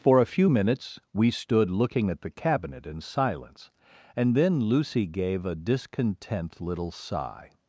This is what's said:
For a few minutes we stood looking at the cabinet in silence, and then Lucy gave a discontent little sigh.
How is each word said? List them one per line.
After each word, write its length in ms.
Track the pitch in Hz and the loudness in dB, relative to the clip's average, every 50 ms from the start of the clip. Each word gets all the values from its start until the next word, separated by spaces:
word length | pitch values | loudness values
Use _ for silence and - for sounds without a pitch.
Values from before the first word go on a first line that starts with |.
For 160 | - 143 131 | 6 6 6
a 80 | 131 120 | 6 6
few 240 | - - - 190 | 4 2 2 4
minutes 500 | 196 139 107 98 107 131 - - - - - _ _ | 4 4 4 4 2 0 0 -4 -16 -18 -20 _ _
we 180 | - 98 113 120 | 0 2 2 2
stood 400 | 117 - - - 120 110 110 90 | 2 -2 -4 2 2 2 4 2
looking 400 | 92 101 120 123 - 127 107 95 | 2 0 0 0 0 0 0 0
at 120 | 82 - | -2 -4
the 80 | - 85 | -8 -12
cabinet 560 | - - - 165 151 113 87 73 67 127 - | -12 -6 -2 -2 -2 -2 -4 -8 -12 -12 -12
in 160 | 78 - 123 | -12 -12 -12
silence, 680 | - - - 139 135 123 117 - - - - - - _ _ _ _ _ - - - _ _ | -12 -6 -2 -2 -2 0 -2 -6 -10 -16 -20 -20 -20 _ _ _ _ _ -20 -20 -20 _ _
and 180 | 123 123 123 117 | 0 0 2 4
then 280 | 135 165 190 180 143 | 4 2 2 2 0
Lucy 440 | 113 107 120 147 151 - - 123 104 | 0 2 0 0 0 0 -2 -2 -2
gave 380 | 82 82 95 92 92 95 92 87 | -2 -4 -4 -2 -2 -2 -2 -4
a 120 | 95 85 | -4 -6
discontent 1040 | 80 82 104 131 131 - - - - 123 110 95 _ - - 113 92 85 82 - - | -4 -2 -2 -2 -2 -2 -8 -6 -2 -2 -2 -2 _ -8 -6 -6 -6 -6 -8 -10 -8
little 280 | 87 85 90 82 87 87 | -6 -6 -4 -4 -6 -8
sigh. 600 | - - - - 101 80 67 58 50 53 - - _ _ _ | -8 -12 -12 -8 -8 -6 -6 -8 -12 -16 -20 -20 _ _ _